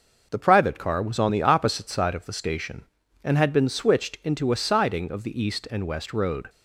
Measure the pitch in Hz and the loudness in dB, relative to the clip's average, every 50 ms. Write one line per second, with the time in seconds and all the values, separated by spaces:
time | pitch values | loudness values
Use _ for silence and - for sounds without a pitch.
0 | _ _ _ _ _ _ - 107 - - 185 202 143 92 - - - 90 82 87 | _ _ _ _ _ _ -10 0 4 6 6 6 6 2 -4 -4 -4 -2 -2 0
1 | 110 107 117 - 110 110 107 104 78 117 151 160 - 113 - - 104 - - - | -2 -2 0 0 2 2 2 2 4 4 2 4 2 -2 -2 -2 -10 -6 -2 0
2 | 90 90 87 85 - - - - - - 80 80 - - - - - _ _ _ | 0 0 0 -4 -8 -8 -12 -6 -4 -4 -4 -4 -6 -10 -12 -14 -16 _ _ _
3 | _ _ _ _ - 139 143 147 156 143 147 147 135 131 - - - 233 165 123 | _ _ _ _ -2 0 2 2 2 4 4 2 2 2 0 2 4 4 4 4
4 | - - - - - 156 151 - 147 123 120 - - - 208 220 208 131 - 82 | 2 -6 -12 -8 -4 -4 -2 0 0 0 0 0 0 0 2 2 2 0 -2 -4
5 | 87 - - 104 113 117 - 123 107 104 101 - - - 113 104 95 82 78 78 | -4 -4 -6 -6 -8 -6 -4 -2 -2 -2 -4 -6 -8 -6 -6 -4 -4 -4 -4 -6
6 | - - - 110 98 90 78 69 67 - _ _ | -8 -6 -2 -2 0 0 -2 -4 -8 -12 _ _